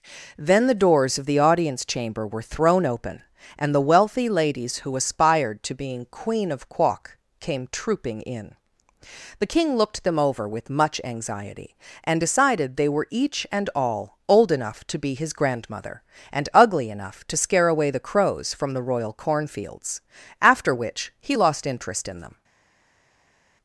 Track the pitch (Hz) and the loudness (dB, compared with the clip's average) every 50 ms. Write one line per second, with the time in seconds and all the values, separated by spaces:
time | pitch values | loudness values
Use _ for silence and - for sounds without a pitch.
0 | _ - - - - - - - 147 156 185 214 240 262 254 190 196 180 160 143 | _ -20 -20 -20 -20 -20 -16 -6 2 4 4 6 6 4 4 4 6 6 6 6
1 | 131 131 - - 135 139 143 143 143 156 170 175 170 151 127 123 - - - 135 | 4 2 0 -4 -2 0 2 4 6 6 6 4 2 -2 -4 -6 -8 -6 -6 -4
2 | 120 113 104 113 110 104 113 113 113 - - - 156 165 175 190 175 135 120 117 | -4 -4 -4 -6 -6 -6 -6 -8 -8 -8 -2 2 4 4 4 4 2 0 -2 -2
3 | - 92 82 - _ _ _ _ - - - - 147 147 143 143 139 143 165 180 | -6 -10 -12 -12 _ _ _ _ -20 -20 -6 -4 -2 2 2 2 4 6 6 6
4 | 214 208 - 254 247 233 208 170 156 151 135 - 120 123 - - - 139 131 131 | 6 4 0 -2 -2 0 0 2 2 0 -2 -2 -6 -6 -8 -8 -8 -6 -4 -4
5 | - - - - 160 156 160 160 139 110 107 107 - - 135 131 139 135 127 123 | -4 -6 0 2 4 4 4 4 2 -2 -4 -6 -8 -10 -8 -8 -8 -8 -8 -8
6 | 123 _ - - - 220 226 226 202 175 143 123 - _ - - 165 131 101 - | -10 _ -16 -8 -4 -2 -2 0 0 -2 -4 -6 -8 _ -2 0 0 0 0 -4
7 | _ - - _ _ _ _ _ - - 147 131 127 - - - - 226 208 - | _ -20 -20 _ _ _ _ _ -6 -6 -4 -6 -6 -8 -10 -6 -2 -2 -4 -2
8 | - 127 110 110 - - 127 113 101 - - _ _ _ _ _ _ _ _ _ | -4 -8 -8 -6 -8 -10 -10 -10 -10 -14 -18 _ _ _ _ _ _ _ _ _
9 | - - - - - - - _ 208 - - 330 339 311 262 226 214 - - - | -20 -20 -20 -20 -20 -20 -6 _ -6 0 0 0 2 2 2 2 0 0 -2 -4
10 | - 190 165 151 147 143 127 - 107 104 107 117 _ - 135 147 151 156 - - | -4 -2 0 2 2 0 0 -2 -6 -6 -6 -8 _ -4 0 0 0 0 0 -8
11 | - 123 117 113 110 - 110 101 104 101 98 92 90 - _ _ - - - - | -8 -8 -8 -8 -8 -8 -8 -8 -10 -12 -14 -14 -16 -18 _ _ -20 -20 -20 -10
12 | - - 165 165 165 160 - 254 277 277 247 180 143 127 127 156 147 147 143 151 | -4 -2 0 0 0 0 2 2 2 2 2 0 -2 -4 -2 0 0 0 0 -2
13 | - _ - 233 277 285 - - - - - 202 202 - - 143 131 120 110 104 | -4 _ -4 -4 -4 -4 -4 -8 -8 -6 -4 -4 -4 -4 -2 -2 -2 -2 -2 -6
14 | 101 - _ _ _ - 202 220 233 175 160 131 120 104 - - - - - 156 | -8 -12 _ _ _ 6 6 6 6 4 0 -2 -2 -8 -10 -12 -12 -10 -8 -6
15 | 143 143 135 120 160 156 - - 151 135 127 117 110 - 110 101 - 101 95 - | -4 -6 -4 -4 -6 -8 -2 -2 0 0 0 -4 -8 -12 -12 -12 -10 -12 -14 -14
16 | _ _ _ - - - - 139 147 - - 196 240 233 185 151 123 110 104 101 | _ _ _ -20 -20 -8 -6 -6 -6 4 6 6 6 6 4 -4 -4 -4 -8 -10
17 | 98 95 - - - - - 147 - - 202 180 175 170 165 151 151 143 131 127 | -10 -12 -14 -16 -12 -8 -6 -6 -4 0 2 2 4 2 2 2 0 0 -2 -4
18 | - - - 202 196 156 95 - - - - - 151 139 131 131 123 127 127 120 | -8 -2 0 0 2 2 -2 -4 -8 -10 -6 -6 -6 -4 -4 -6 -4 -2 -4 -4
19 | 113 107 - - - 160 151 151 151 147 - - 98 - - - - - - - | -4 -6 -8 -8 -4 -2 -2 -2 -4 -6 -8 -10 -10 -10 -12 -14 -12 -12 -12 -12
20 | _ _ _ - - - - _ - 226 262 - - 165 131 117 120 - - - | _ _ _ -20 -20 -20 -4 _ 4 4 4 4 0 -2 -2 -2 -4 -8 -6 -10
21 | - - _ _ _ - 285 233 190 160 143 - - 143 127 117 - - 95 - | -12 -12 _ _ _ -4 0 2 2 2 2 0 -6 -8 -8 -6 -8 -8 -8 -8
22 | - 101 92 87 82 - - _ _ _ _ _ _ _ _ _ _ _ _ _ | -8 -10 -12 -12 -16 -18 -20 _ _ _ _ _ _ _ _ _ _ _ _ _
23 | _ _ _ _ _ _ _ _ _ _ _ _ | _ _ _ _ _ _ _ _ _ _ _ _